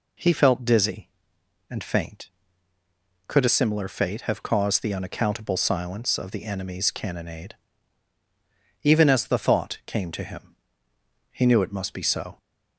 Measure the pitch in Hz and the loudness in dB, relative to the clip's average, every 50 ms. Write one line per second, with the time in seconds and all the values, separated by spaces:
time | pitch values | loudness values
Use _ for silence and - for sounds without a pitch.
0 | _ _ _ _ - 139 139 - - 131 127 - 123 113 120 107 98 104 - 110 | _ _ _ _ 2 2 4 6 6 6 6 4 2 4 4 4 4 0 -4 -8
1 | - _ _ _ _ _ _ _ _ _ _ _ _ _ 127 107 - - - 104 | -14 _ _ _ _ _ _ _ _ _ _ _ _ _ -8 -8 -6 0 -2 -2
2 | 82 82 104 _ - _ _ _ _ _ _ _ _ _ _ _ _ _ _ _ | -2 -2 -12 _ -20 _ _ _ _ _ _ _ _ _ _ _ _ _ _ _
3 | _ _ _ _ _ - - 139 127 120 - - 127 110 107 104 98 95 - - | _ _ _ _ _ 0 2 2 4 4 2 2 0 0 0 -2 -4 -6 -2 -2
4 | 101 90 98 110 - - 110 - - - 117 104 101 101 101 - - 107 98 92 | -2 -2 -2 -4 -4 -4 -4 -4 -2 0 0 2 2 0 0 -2 -2 -2 -4 -4
5 | 92 92 - - 117 107 107 - 107 - 95 - - - - 87 90 87 92 107 | -6 -8 -2 0 0 0 0 -2 -4 -4 -4 -2 0 0 0 -2 -2 -6 -6 -6
6 | 117 - - - - 95 95 101 90 107 101 95 95 92 90 92 92 - - - | -4 -4 -4 -4 -6 -8 -8 -8 -6 -6 -6 -6 -6 -6 -6 -4 -4 -4 -4 -4
7 | - 95 87 87 82 85 82 80 87 104 - _ _ _ _ _ _ _ _ _ | -6 -6 -6 -6 -8 -8 -10 -10 -12 -14 -16 _ _ _ _ _ _ _ _ _
8 | _ _ _ _ _ _ _ _ _ _ _ _ _ _ _ _ _ 147 156 151 | _ _ _ _ _ _ _ _ _ _ _ _ _ _ _ _ _ 4 6 6
9 | 160 143 135 123 - - 127 117 - - 113 90 - - - - _ - - 110 | 6 6 4 2 2 0 -2 0 4 4 4 4 2 -6 -12 -14 _ -6 -4 -4
10 | 92 85 82 - 92 82 87 80 - - _ _ _ _ _ _ _ _ _ _ | -4 -4 -6 -8 -8 -8 -10 -12 -14 -18 _ _ _ _ _ _ _ _ _ _
11 | _ _ _ _ _ _ _ - 127 123 123 110 95 - 98 98 95 - _ 98 | _ _ _ _ _ _ _ 2 4 4 6 4 2 0 -2 -6 -6 -6 _ -6
12 | 90 - - 87 85 92 95 _ _ _ _ _ _ _ _ | -6 -4 -4 -4 -6 -8 -12 _ _ _ _ _ _ _ _